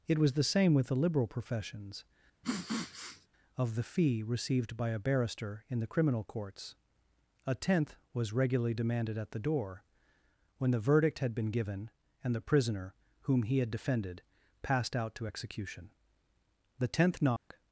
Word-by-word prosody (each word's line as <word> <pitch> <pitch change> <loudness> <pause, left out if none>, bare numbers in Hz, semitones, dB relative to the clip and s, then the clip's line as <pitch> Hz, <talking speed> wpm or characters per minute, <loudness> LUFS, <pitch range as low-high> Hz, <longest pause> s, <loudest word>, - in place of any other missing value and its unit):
It 160 -1 +3
was 150 -4 +5
the 150 - +3
same 185 +4 +6
with 135 -3 +4
the 135 - 0
liberal 140 -3 +3
professions: 105 -4 -7 1.5
of 120 -3 0
the 120 - 0
fee 135 - +1
received 120 +1 -1
by 115 0 -2
a 110 -1 -2
barrister 110 -3 -1
in 125 - -2
the 115 - -2
Criminal 145 - +2
Courts 100 -4 -9 0.7
a 130 - +1
tenth 170 - +1 0.2
was 115 -3 -2
regularly 125 -2 +2
demanded 115 -1 -1
at 110 - -7
the 115 - -5
door 105 -8 -2 0.7
when 130 -1 +2
the 120 -2 +2
verdict 155 +6 +5
had 125 -5 -1
been 110 -2 -1
given 105 -2 -3 0.3
and 125 -2 0
the 110 - -2
prisoner 115 -11 +1 0.3
whom 130 -3 +3
he 135 +5 +1
had 125 -3 +1
defended 110 -6 -3 0.4
passed 130 -2 +1
out 110 -2 -3
to 115 - -6
execution. 105 - -8 0.9
The 125 - +2
tenth 170 +6 +3
knock 125 -6 0
120 Hz, 160 wpm, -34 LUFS, 110-135 Hz, 1.5 s, same